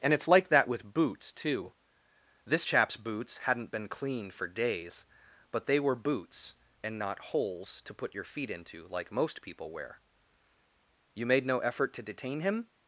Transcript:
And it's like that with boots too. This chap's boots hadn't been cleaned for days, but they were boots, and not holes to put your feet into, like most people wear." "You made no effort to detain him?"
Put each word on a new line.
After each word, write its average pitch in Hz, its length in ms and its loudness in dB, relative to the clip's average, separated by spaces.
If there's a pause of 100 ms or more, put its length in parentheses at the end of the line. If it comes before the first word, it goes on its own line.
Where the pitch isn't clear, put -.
And 143 120 4
it's - 140 2
like 185 220 8
that 143 180 8
with 110 260 -4
boots 147 380 2
too. 107 420 -2 (720)
This 147 220 0
chap's 120 320 4
boots 110 440 -6
hadn't 120 320 0
been 107 180 -6
cleaned 120 440 -6
for 92 140 -8
days, 90 580 -4 (460)
but - 140 -2
they 143 140 4
were 139 160 2
boots, 117 580 -4 (280)
and 110 160 -6
not 101 220 -4
holes 95 640 -4
to - 120 -14
put - 220 -8
your 98 80 -4
feet 135 260 -8
into, 85 380 -10
like 90 240 -4
most 139 300 -2
people 80 300 -10
wear." 73 280 -10 (1120)
"You 113 120 -6
made 127 200 4
no 131 140 2
effort 123 360 0
to 123 60 -8
detain 127 380 -6
him?" 208 300 -2 (180)